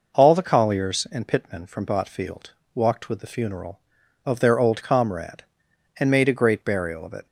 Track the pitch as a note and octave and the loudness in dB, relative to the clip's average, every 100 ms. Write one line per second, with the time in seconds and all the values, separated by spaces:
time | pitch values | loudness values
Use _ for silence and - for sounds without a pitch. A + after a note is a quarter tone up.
0 | _ - C#3 E3+ F3+ C3 A2 G2 F#2+ F2+ | _ 6 6 6 2 2 2 0 -2 -6
1 | - C3 G#2 C#3 _ E2+ F2+ - G2 G2+ | -6 -10 -4 -4 _ -16 -12 -10 -4 -4
2 | - - F2+ F2 - _ _ B2+ A2+ A2+ | -4 -8 -10 -10 -20 _ _ -2 -2 -2
3 | - A2 - - A2 F#2 F2 F2+ _ _ | -8 -10 -10 -8 -6 -8 -12 -16 _ _
4 | _ _ - A#2 B2 A#2 A#2 A2 - C3 | _ _ -6 2 2 4 2 0 0 0
5 | A#2 F2 D#2+ - _ _ _ _ _ - | 0 -4 -10 -16 _ _ _ _ _ -4
6 | C3+ C3+ C3 B2+ A#2 G#2+ - G2+ E2+ E2 | 0 2 2 2 0 0 -2 -4 -4 -8
7 | E2+ G2 - | -12 -16 -16